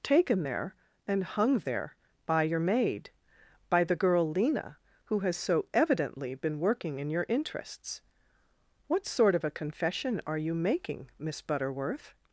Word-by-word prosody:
"Taken 280 - +4
there, 145 +7 -4 0.3
and 195 -1 +1
hung 225 +7 +3
there 130 - -4 0.3
by 160 0 +3
your 165 +1 +1
maid! 205 +9 +1 0.6
By 175 -1 +6
the 180 0 +1
girl 175 -2 +4
Lena, 220 - 0 0.3
who 215 -2 0
has 185 -3 0
so 175 - +1
evidently 140 - +2
been 150 +2 -3
working 175 - 0
in 145 +2 -4
your 175 +2 0
interests! 265 +7 -4 0.9
What 365 +5 0
sort 210 -6 +5
of 170 - +1
a 155 - -1
confession 170 - -2
are 155 +1 -3
you 160 +2 -2
making, 170 - -2
Miss 155 0 -6
Butterworth?" 140 - -4
175 Hz, 150 wpm, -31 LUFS, 155-215 Hz, 0.9 s, By